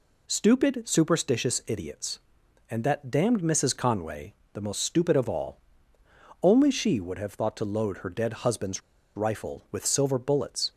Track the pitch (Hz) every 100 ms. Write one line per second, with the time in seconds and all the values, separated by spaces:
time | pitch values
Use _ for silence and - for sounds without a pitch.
0 | _ _ _ - 202 262 277 254 220 -
1 | 160 165 - 120 127 - - 110 78 -
2 | - - _ _ _ _ _ 113 117 -
3 | 127 143 202 233 165 156 135 - 123 107
4 | 80 76 78 _ _ - 104 98 - 165
5 | 170 147 113 82 67 - _ _ _ _
6 | _ _ - - 175 247 285 262 226 123
7 | 87 90 104 - 110 - 104 104 110 90
8 | 95 90 113 110 123 110 98 95 _ _
9 | _ 101 110 104 80 71 _ - - -
10 | 139 131 123 143 - - -